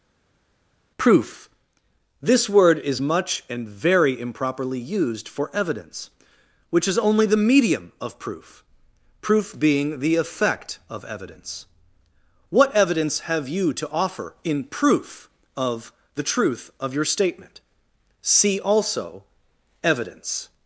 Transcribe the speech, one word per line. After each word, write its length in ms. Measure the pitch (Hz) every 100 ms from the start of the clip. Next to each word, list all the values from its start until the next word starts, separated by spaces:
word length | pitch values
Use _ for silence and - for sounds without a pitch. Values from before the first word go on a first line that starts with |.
| _ _ _ _ _ _ _ _ _ -
PROOF. 540 | 247 180 107 - - _ _ _ _ _ _ _
This 260 | 143 240 -
word 300 | 202 180 156
is 240 | 143 123
much 440 | 139 170 180 - -
and 200 | 120 110
very 500 | 101 160 185 147 127
improperly 580 | 123 - 131 131 131 131
used 500 | 123 208 135 110 -
for 220 | - 143
evidence, 560 | 202 180 113 80 - - _ _ _ _ _ _
which 160 | 170 196
is 120 | 185
only 280 | 214 214 214
the 180 | 214
medium 480 | 214 277 233 120 87 _
of 180 | 120 -
proof, 440 | - 82 - - _ _ _ _ _ _
proof 380 | - 214 196 123
being 400 | 151 143 143 147
the 180 | 147 165
effect 600 | 196 - 202 107 - - _
of 140 | 110 117
evidence. 600 | 107 92 82 - - - _ _ _ _ _ _ _ _
"What 220 | 196 269
evidence 460 | 214 185 160 156 -
have 280 | - 165 131
you 240 | 180 180
to 160 | 131 147
offer 480 | 156 185 - 87 _
in 200 | 165 147
proof 680 | 123 - 285 185 - - - _ _ -
of 360 | 127 117 - _ _
the 80 | -
truth 480 | 147 - 190 117 - _
of 160 | 135
your 120 | 135 151
statement?" 560 | - 190 - 95 - _ _ _ _ _ _
See 400 | - - 208 190
also 640 | 196 214 208 - 87 92 _ _ _ _ _ _
EVIDENCE. 680 | 165 131 113 - - - - _